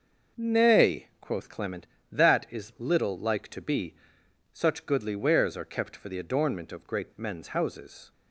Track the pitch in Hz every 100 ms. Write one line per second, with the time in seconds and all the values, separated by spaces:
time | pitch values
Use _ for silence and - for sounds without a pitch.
0 | _ _ _ - 226 226 233 214 110 76
1 | - _ - 104 - - 101 90 - _
2 | _ 113 165 127 - 117 98 - 123 170
3 | 107 92 104 107 - - 90 143 85 _
4 | _ _ _ _ _ - 165 156 - 139
5 | 107 101 131 160 98 87 82 - 107 -
6 | 101 92 85 131 151 95 80 85 - 104
7 | 92 - 113 87 - 165 147 80 71 -
8 | - _ _